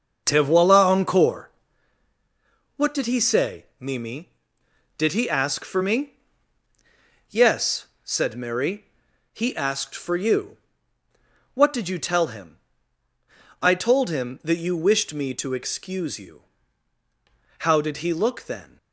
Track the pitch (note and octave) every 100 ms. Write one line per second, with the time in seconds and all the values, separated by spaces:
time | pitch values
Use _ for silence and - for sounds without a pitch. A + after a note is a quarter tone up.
0 | _ _ - D3 C#3 E3+ F3+ G3 F#3 F#3+
1 | F#3+ F#3+ D3 F#2 - _ _ _ _ _
2 | _ _ _ _ _ _ _ - C#4+ D4
3 | A3+ B3 - G#3 B2 F2 _ _ C3 C3
4 | A#2 C3 F3+ _ _ _ _ _ _ -
5 | D#3 F#3+ B3 C#3+ C3+ - - F#3+ F#3+ A#3
6 | D4 _ _ _ _ _ _ _ _ _
7 | _ _ _ G#3 A#3 A#2 - - - _
8 | - - C3+ A2+ A#2+ A#2+ D3 G#3 _ _
9 | _ _ _ - A#3+ - C#3 C#3 - -
10 | - F3 G#3+ E3+ - - _ _ _ _
11 | _ _ _ _ _ - C#4+ C4 F3 F3+
12 | - F3 D#3 G#2+ E2+ _ _ _ _ _
13 | _ _ _ _ - _ F3 F3+ A3+ C4+
14 | G#3+ D3+ B2 B2+ D3+ E3+ E3+ E3+ F3 G#3+
15 | - D3 C3+ B2 C#3 B2+ - - - F#3+
16 | D#3+ - F2+ D2 _ _ _ _ _ _
17 | _ _ _ _ _ _ E3 D#3 D3+ C#3+
18 | E3 E3 A3+ B3 - A2 D2 B1 _